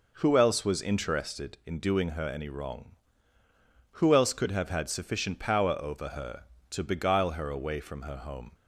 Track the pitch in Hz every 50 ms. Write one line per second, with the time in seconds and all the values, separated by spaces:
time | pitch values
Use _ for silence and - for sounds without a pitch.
0 | _ _ _ - - 151 143 131 120 117 107 - - 104 95 82 - 98 101 98
1 | - - 80 73 69 - - - 73 - - _ _ - 82 78 73 98 98 98
2 | 90 87 76 82 80 73 65 76 76 73 67 69 69 67 62 64 - - - _
3 | _ _ _ _ _ _ _ _ _ _ _ _ _ _ _ - _ _ _ -
4 | 165 160 151 135 127 - - - 123 98 98 98 87 78 90 82 78 - - -
5 | 90 - 113 104 - 98 90 - - - 107 104 101 90 78 - - 73 73 -
6 | 76 65 65 73 67 60 - - - - - - _ _ - - 85 71 95 82
7 | - 92 95 98 95 87 78 85 78 71 71 69 67 78 76 73 - - 78 71
8 | 65 76 71 67 65 73 69 65 60 - - _ _